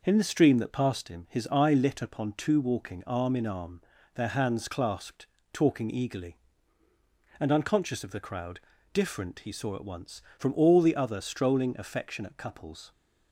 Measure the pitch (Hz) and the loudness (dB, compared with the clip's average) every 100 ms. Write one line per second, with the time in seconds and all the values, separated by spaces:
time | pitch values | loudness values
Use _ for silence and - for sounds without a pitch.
0 | - 214 196 - 156 123 110 - 139 160 | 4 2 2 6 8 8 2 0 0 0
1 | - 85 87 123 107 143 151 143 135 - | -10 -14 -6 -6 0 2 4 6 4 0
2 | - - 107 - - 151 123 117 - 90 | -10 -6 -6 -4 0 2 2 -2 -4 -14
3 | - 123 127 127 113 95 85 87 _ _ | -4 -2 0 0 -2 -4 -8 -14 _ _
4 | _ - 117 139 127 117 - - 120 95 | _ -6 -2 0 0 0 -4 -2 -2 -2
5 | - - - _ _ - 143 - 110 123 | -10 -20 -20 _ _ 2 2 2 -6 -4
6 | 123 101 87 - _ _ _ _ _ _ | -6 -6 -12 -16 _ _ _ _ _ _
7 | _ _ _ - 147 151 147 208 175 110 | _ _ _ -4 0 2 2 0 0 -8
8 | 101 101 - 92 87 90 _ _ _ - | -8 -10 -8 -10 -10 -14 _ _ _ -2
9 | 196 - 90 - 107 - 110 98 101 87 | -2 -4 -8 -8 -12 -8 -6 -8 -10 -12
10 | 90 - - - 135 147 160 175 165 147 | -14 -20 -20 -4 -2 4 8 8 6 2
11 | 127 101 - - 131 135 127 120 - 127 | -4 -6 -8 0 2 2 0 -4 -8 -8
12 | - - 98 - 120 - 80 80 - _ | -8 -10 -12 -10 -12 -12 -16 -16 -20 _
13 | _ _ _ | _ _ _